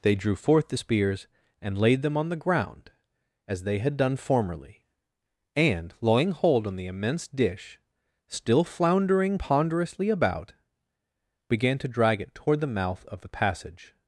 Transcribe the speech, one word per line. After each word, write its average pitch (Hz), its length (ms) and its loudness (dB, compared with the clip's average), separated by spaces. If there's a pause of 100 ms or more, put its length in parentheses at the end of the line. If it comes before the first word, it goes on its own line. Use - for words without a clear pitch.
They 104 140 4
drew 101 200 0
forth 151 340 2
the 127 80 -4
spears 101 520 -2 (340)
and 98 160 -6
laid 120 260 4
them 147 140 -2
on 156 120 -2
the 170 80 -4
ground, 160 540 -2 (560)
as 92 180 -6
they 101 140 0
had 139 180 -2
done 135 200 0
formerly; 101 680 -2 (720)
and, 98 440 0
laying 120 320 2
hold 135 340 2
on 95 100 -6
the 92 100 -8
immense 101 420 -4
dish, - 520 -4 (480)
still 131 360 0
floundering 190 760 0
ponderously 165 760 -2
about, 101 440 -2 (960)
began 127 300 0
to 139 100 -6
drag 113 320 2
it - 140 -10
toward 151 260 0
the 151 80 -2
mouth 92 380 -2
of - 160 -14
the - 80 -18
passage. - 680 -4 (140)